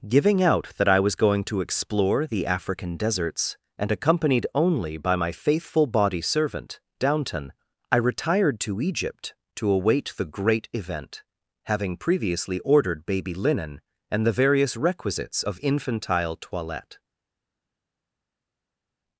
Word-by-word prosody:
Giving 185 - +5
out 175 -3 +3
that 100 - +3
I 95 0 +7
was 100 +1 +2
going 100 -2 +3
to 100 -1 -2
explore 105 - 0
the 110 - -3
African 90 -1 -3
deserts, 90 -5 -1 0.2
and 105 +1 -2
accompanied 150 0 +2
only 140 - +1
by 90 +4 0
my 85 -1 -1
faithful 155 - +1
body 100 -8 +1
servant, 155 - -2 0.2
Downton, 130 - -1 0.4
I 120 - +6
retired 145 - +1
to 105 0 -2
Egypt 180 +6 -3 0.2
to 105 - -1
await 105 +8 +2
the - - -2
great 110 +8 -1
event, 90 - -8 0.4
having 100 -4 -2
previously 95 - -1
ordered 90 - +3
baby 95 -2 -3
linen 90 - -2 0.3
and 110 +1 0
the 115 +1 +2
various 135 -2 +4
requisites 155 - -1
of 100 -3 -5
infantile 110 - -1
toilette. 80 -3 -9
105 Hz, 130 wpm, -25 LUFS, 90-140 Hz, 0.4 s, I